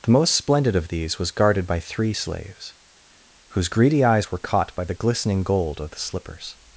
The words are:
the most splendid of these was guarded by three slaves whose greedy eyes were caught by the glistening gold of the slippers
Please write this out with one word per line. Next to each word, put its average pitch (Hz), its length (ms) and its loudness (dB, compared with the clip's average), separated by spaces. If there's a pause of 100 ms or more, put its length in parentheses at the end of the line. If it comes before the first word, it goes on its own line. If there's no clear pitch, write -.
the 113 80 2
most 151 220 6
splendid 139 420 2
of 82 120 0
these 80 320 -4
was 87 100 -2
guarded 101 380 2
by 87 120 -2
three 110 340 -4
slaves - 640 -8 (720)
whose 90 200 -2
greedy 135 360 4
eyes 110 280 2
were 92 60 -6
caught - 360 -2
by 90 120 -6
the 90 80 -6
glistening 107 500 0
gold 87 380 -2
of 76 100 -8
the - 80 -16
slippers - 580 -10 (200)